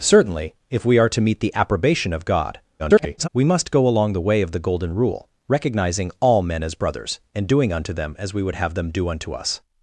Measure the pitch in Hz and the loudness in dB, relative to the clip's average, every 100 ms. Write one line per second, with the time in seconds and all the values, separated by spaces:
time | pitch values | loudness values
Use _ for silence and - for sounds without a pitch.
0 | - 208 127 82 80 _ _ 123 - 117 | 8 6 6 -4 -6 _ _ -2 4 4
1 | 113 - 110 107 107 - 104 95 135 170 | 4 2 0 2 -2 -2 -2 0 0 0
2 | 95 80 - 90 60 - _ _ 78 208 | -2 -4 0 -2 -2 -10 _ _ 2 4
3 | - - 160 123 143 180 - 143 127 113 | 2 -8 -4 0 2 0 0 2 4 2
4 | 107 95 90 107 87 87 90 90 87 90 | 2 0 0 0 0 -2 -2 -2 -2 -2
5 | 120 - - _ - 139 147 107 90 87 | -2 -2 -12 _ -4 -2 0 -2 -2 -2
6 | 90 - 127 110 87 82 80 - 87 64 | -6 0 2 4 2 -4 -6 -4 -4 -4
7 | 53 - _ 104 95 139 123 82 80 82 | -12 -12 _ -8 0 2 2 -2 -6 -6
8 | 76 73 98 101 95 85 85 87 85 95 | -8 -8 -6 -4 -4 -2 -4 -4 -4 -4
9 | 87 80 - 67 - - _ _ | -4 -4 -8 -8 -8 -10 _ _